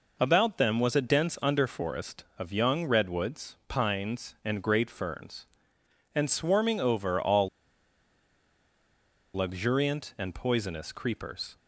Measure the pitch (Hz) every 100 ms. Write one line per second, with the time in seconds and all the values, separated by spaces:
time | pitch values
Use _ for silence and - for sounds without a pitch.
0 | _ _ 131 170 226 - 117 113 120 143
1 | 123 143 170 - 139 143 127 - 82 67
2 | - - - - 90 98 123 147 165 113
3 | 95 87 98 165 - - _ 135 110 98
4 | 101 120 - _ 110 104 104 107 117 -
5 | 90 73 - - - _ _ _ _ _
6 | _ 151 147 - 160 202 226 220 127 110
7 | 98 90 - 101 98 _ _ _ _ _
8 | _ _ _ _ _ _ _ _ _ _
9 | _ _ _ 95 92 90 113 135 143 147
10 | - - 95 - 127 120 98 80 - -
11 | 123 110 69 - - -